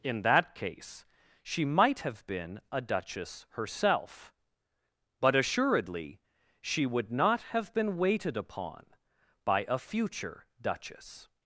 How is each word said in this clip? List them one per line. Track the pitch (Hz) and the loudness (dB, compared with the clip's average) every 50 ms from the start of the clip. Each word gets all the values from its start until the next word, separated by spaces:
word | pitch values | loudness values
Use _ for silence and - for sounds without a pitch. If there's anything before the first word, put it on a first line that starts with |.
| - | -2
In | 139 117 110 92 | -2 -4 2 4
that | 110 127 165 180 - - | 6 6 6 6 4 -10
case | - 110 90 78 - - - - - - _ _ _ _ _ _ _ _ | -6 -6 -6 -6 -8 -16 -18 -18 -18 -20 _ _ _ _ _ _ _ _
she | - - 175 156 | -6 -2 0 0
might | 143 147 175 214 269 277 | 2 4 4 4 4 2
have | - - 147 113 - - | -2 -6 -8 -8 -8 -8
been | - 98 90 85 82 95 110 _ _ | -6 -6 -4 -4 -6 -10 -12 _ _
a | 131 135 | -6 -6
duchess | 123 110 107 92 - - - 98 87 - - - - _ | -2 0 -2 -2 -2 -4 -8 -8 -8 -10 -12 -18 -18 _
herself, | - - 110 - - - - 202 170 110 - - - - - - _ _ _ _ _ _ _ _ _ _ _ _ _ _ _ _ _ _ | -8 -8 -6 -6 -4 2 2 4 4 2 -2 -8 -18 -20 -20 -20 _ _ _ _ _ _ _ _ _ _ _ _ _ _ _ _ _ _
but | - 131 131 | 4 6 6
assuredly | 135 131 - - 247 262 277 233 139 95 90 90 87 80 71 71 _ _ _ _ _ _ _ _ _ | 6 2 4 2 2 2 4 2 2 0 -2 -6 -6 -6 -8 -12 _ _ _ _ _ _ _ _ _
she | - - - 165 143 | -8 -4 -2 0 0
would | 127 120 120 110 104 | 2 2 0 -2 0
not | 117 127 156 202 233 233 - - - | 0 2 4 4 4 2 -2 -2 -4
have | 226 214 - _ | -4 -4 0 _
been | 220 220 214 185 | 0 0 0 0
waited | 170 180 190 214 208 - 175 117 | 0 2 2 2 0 -2 -4 -4
upon | 107 - - - 110 92 82 - - - _ _ _ _ _ _ _ _ _ _ _ _ | -4 -6 -6 -8 -8 -8 -8 -10 -14 -20 _ _ _ _ _ _ _ _ _ _ _ _
by | 104 98 98 107 | 2 2 2 2
a | - 123 | 0 -2
future | 131 - - - 220 226 - - - - 85 - - - _ _ _ | -4 -2 -4 -2 -2 -2 -2 -4 -6 -8 -8 -10 -12 -20 _ _ _
duchess. | - 107 90 - - - - - - - - - - _ _ _ _ | -4 -4 -4 -4 -8 -16 -16 -16 -18 -18 -18 -20 -20 _ _ _ _